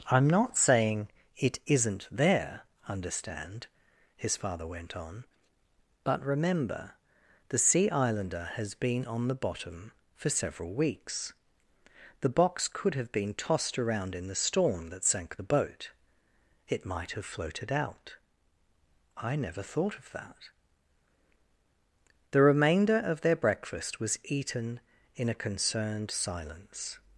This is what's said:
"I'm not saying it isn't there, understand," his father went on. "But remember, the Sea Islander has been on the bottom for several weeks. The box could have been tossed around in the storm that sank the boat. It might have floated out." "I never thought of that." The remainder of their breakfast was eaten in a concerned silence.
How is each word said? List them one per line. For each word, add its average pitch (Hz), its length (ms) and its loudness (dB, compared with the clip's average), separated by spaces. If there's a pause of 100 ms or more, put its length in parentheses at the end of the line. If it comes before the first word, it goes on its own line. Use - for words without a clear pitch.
"I'm 131 220 6
not 202 280 4
saying 110 520 4 (280)
it - 280 0
isn't 113 460 2
there, 135 520 0 (240)
understand," 90 800 -8 (480)
his - 220 -2
father 85 280 -4
went 82 300 -10
on. 87 300 -10 (800)
"But 135 220 -2
remember, 151 720 -2 (540)
the 123 100 0
Sea 190 300 4
Islander 104 640 0
has 107 200 -6
been 123 320 -2
on 120 220 -2
the 127 80 0
bottom 87 580 -6 (220)
for - 140 -4
several 87 440 -4
weeks. - 600 -2 (880)
The 139 80 2
box 175 380 2
could - 280 -2
have 123 160 -6
been 104 220 -2
tossed - 460 -2
around 107 360 -2
in 90 120 -8
the 95 80 -8
storm 98 540 0
that 90 160 -12
sank - 320 -2
the - 80 -10
boat. 101 480 -2 (760)
It - 160 -2
might 85 280 -6
have 104 120 -8
floated 92 480 -8
out." - 440 -4 (1000)
"I 123 200 -2
never 98 260 -4
thought 180 360 -2
of - 140 -20
that." - 360 -14 (1800)
The 139 120 8
remainder 165 560 8
of 180 240 -2
their 165 140 4
breakfast - 640 -2
was 107 240 -2
eaten 120 580 -4 (360)
in 120 120 0
a 113 120 -2
concerned 107 680 -2
silence. 85 880 -8 (180)